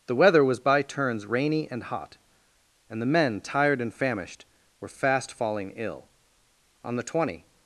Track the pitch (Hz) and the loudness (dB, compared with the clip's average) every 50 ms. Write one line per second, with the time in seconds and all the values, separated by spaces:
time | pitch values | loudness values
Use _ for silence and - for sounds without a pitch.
0 | _ - 123 123 170 202 170 156 139 131 123 110 - 139 135 143 139 - - 143 | _ -2 2 6 6 8 8 8 6 6 2 2 2 2 2 2 2 -2 -4 -2
1 | 139 127 117 107 101 101 113 123 143 151 156 156 147 - 131 117 - - 123 92 | -2 -2 -2 -4 -4 -2 0 0 0 0 0 -2 -2 -4 -8 -10 -8 -6 -8 -8
2 | 73 - - _ _ _ _ _ _ _ _ _ _ _ _ _ _ _ 110 110 | -8 -12 -18 _ _ _ _ _ _ _ _ _ _ _ _ _ _ _ -6 -4
3 | 117 127 156 170 156 127 107 95 - - - 139 147 147 143 123 120 113 - - | -2 0 2 2 2 2 0 -4 -8 -4 0 2 2 2 2 0 -2 -6 -4 -2
4 | 139 131 117 98 85 - - _ - _ _ _ _ _ _ _ 101 98 - - | -2 -2 -2 -4 -6 -10 -14 _ -20 _ _ _ _ _ _ _ -14 -14 -8 -2
5 | - 135 135 131 - - - - 120 107 107 104 98 95 - 117 113 98 76 65 | 0 2 2 0 -2 -6 -6 -4 -4 -2 -2 -4 -6 -8 -8 -8 -8 -8 -8 -10
6 | - _ _ _ _ _ _ _ _ _ _ _ _ _ _ _ - 117 120 120 | -16 _ _ _ _ _ _ _ _ _ _ _ _ _ _ _ -8 -6 -6 -4
7 | 113 - - 165 160 123 82 76 _ _ _ _ _ | -6 -2 -2 -2 -2 -2 -4 -10 _ _ _ _ _